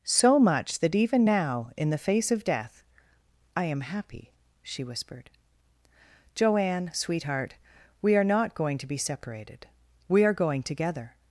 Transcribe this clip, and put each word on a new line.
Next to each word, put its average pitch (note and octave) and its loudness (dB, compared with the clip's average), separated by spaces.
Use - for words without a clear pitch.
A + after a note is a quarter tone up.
"So C4 4
much E3 2
that E3 0
even A#3 4
now, D3+ 0
in D3+ 0
the D3+ 0
face G#3+ 0
of A3 -2
death, A2+ -4
I F3+ -2
am C#3+ -2
happy," E3+ -12
she - -10
whispered. B2 -14
"Joanne, F#3 0
sweetheart, C#3+ -4
we G#3 4
are G3+ 4
not G#3+ 0
going D3 -2
to C3 -10
be C#3+ -6
separated. A#2 -10
We G3+ 4
are G#3 4
going D3+ 0
together. D3+ -6